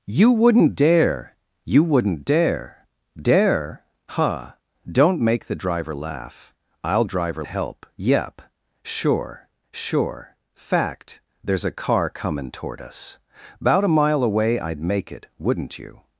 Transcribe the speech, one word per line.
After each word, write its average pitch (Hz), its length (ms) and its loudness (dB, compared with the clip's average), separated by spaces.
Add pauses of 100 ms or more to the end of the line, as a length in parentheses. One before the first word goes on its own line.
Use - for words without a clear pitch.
"You 170 240 6
wouldn't 220 440 6
dare! 139 600 2 (280)
You 120 200 4
wouldn't 101 420 2
dare!" 123 640 -2 (340)
"Dare? 117 640 0 (260)
Huh! 90 440 -2 (380)
Don't 151 300 4
make 117 240 0
the 104 100 -6
driver 85 400 -4
laugh!" 69 580 -10 (300)
"I'll 104 220 0
driver 85 400 -4
help!" 78 400 -6 (100)
"Yep. 107 460 -2 (420)
Sure 80 640 -4 (240)
sure. - 640 -6 (180)
Fact, - 680 -4 (240)
there's 95 200 -2
a 87 80 -2
car 95 380 -2
comin' 71 400 -6
toward 62 320 -10
us. - 360 -16 (440)
'Bout 170 220 2
a 196 40 0
mile 151 360 2
away 110 360 0
I'd 78 220 -6
make 92 300 -2
it, - 160 -14 (100)
wouldn't 85 400 -4
you? 53 240 -16 (180)